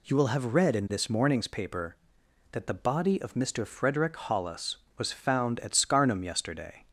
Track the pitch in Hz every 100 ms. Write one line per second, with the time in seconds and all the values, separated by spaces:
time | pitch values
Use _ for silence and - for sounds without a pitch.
0 | - 139 135 139 123 139 185 110 101 101
1 | - 110 139 127 - - 92 92 82 -
2 | _ _ _ _ _ 117 - 92 120 147
3 | 180 196 117 123 127 - 104 - 131 143
4 | 160 160 - 107 87 92 - - _ -
5 | - - - 131 120 120 107 - - 139
6 | 135 98 90 82 - 82 80 - -